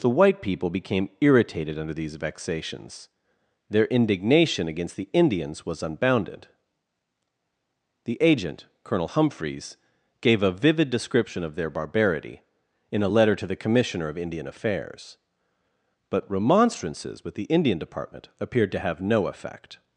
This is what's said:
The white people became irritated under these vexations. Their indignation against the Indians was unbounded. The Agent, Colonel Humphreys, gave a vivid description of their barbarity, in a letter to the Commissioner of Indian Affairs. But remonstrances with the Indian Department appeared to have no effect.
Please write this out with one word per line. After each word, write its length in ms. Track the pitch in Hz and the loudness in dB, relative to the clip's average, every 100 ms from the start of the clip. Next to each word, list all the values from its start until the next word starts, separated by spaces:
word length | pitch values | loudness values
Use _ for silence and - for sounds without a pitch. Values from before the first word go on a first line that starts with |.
The 80 | 127 | 0
white 320 | 131 196 190 | 4 4 4
people 300 | 104 90 90 | -4 -2 -2
became 380 | 92 - 95 95 _ | -4 -2 -2 -2 _
irritated 560 | 147 127 107 - 78 78 | 6 6 4 -4 -6 -6
under 160 | 78 | -8
these 220 | 78 78 | -6 -8
vexations. 920 | 76 78 - - 80 - - 53 - - _ _ _ _ _ _ | -6 -8 -6 -6 -6 -6 -12 -16 -20 -20 _ _ _ _ _ _
Their 140 | 104 - | 0 2
indignation 800 | 123 113 95 104 156 160 - 82 | 2 2 2 4 4 4 0 -4
against 300 | 80 87 - | -4 -6 -8
the 140 | 95 | -2
Indians 540 | 170 170 92 73 - - | 2 2 2 -4 -8 -8
was 180 | 82 | -6
unbounded. 640 | 85 78 127 123 92 - - _ _ _ _ _ _ _ _ _ _ _ _ _ _ _ - | -6 -2 2 2 0 -12 -20 _ _ _ _ _ _ _ _ _ _ _ _ _ _ _ -8
The 100 | 117 | 2
Agent, 440 | 165 139 90 62 - _ | 4 4 0 -10 -20 _
Colonel 280 | - 101 82 | -4 -2 0
Humphreys, 680 | 156 156 - 78 69 - - _ _ _ _ | 2 0 0 -8 -8 -14 -20 _ _ _ _
gave 200 | 120 113 | 2 4
a 100 | 98 | 2
vivid 380 | 92 143 160 147 | 4 2 4 0
description 540 | 120 - 123 110 98 | -2 0 0 0 -6
of 120 | 82 76 | -6 -4
their 140 | 82 | -6
barbarity, 680 | 78 78 110 104 76 58 - _ _ _ _ _ | -6 -2 2 2 0 -6 -18 _ _ _ _ _
in 120 | 110 | -2
a 80 | 98 | 2
letter 260 | 110 107 | 4 4
to 140 | 95 90 | 2 -4
the 80 | 92 | -6
Commissioner 520 | 110 120 117 95 78 | 2 2 2 -4 -6
of 100 | 80 | -6
Indian 280 | 87 82 69 | -8 -8 -10
Affairs. 720 | - 117 90 50 - - - _ _ _ _ _ _ _ _ _ | -6 -4 -4 -6 -16 -20 -20 _ _ _ _ _ _ _ _ _
But 200 | 95 - | -6 -4
remonstrances 920 | 98 113 196 240 - 85 71 - 55 | -2 2 4 4 0 -10 -8 -12 -12
with 100 | 85 | -12
the 120 | - 98 | -10 0
Indian 340 | 165 143 85 | 2 2 0
Department 480 | - - - 62 - _ | -4 -10 -10 -14 -20 _
appeared 300 | 104 123 98 | -4 0 0
to 80 | 87 | -2
have 220 | 92 82 | -4 -4
no 240 | 95 113 80 | 0 0 0
effect. 540 | - - - - - _ | -6 -14 -16 -20 -20 _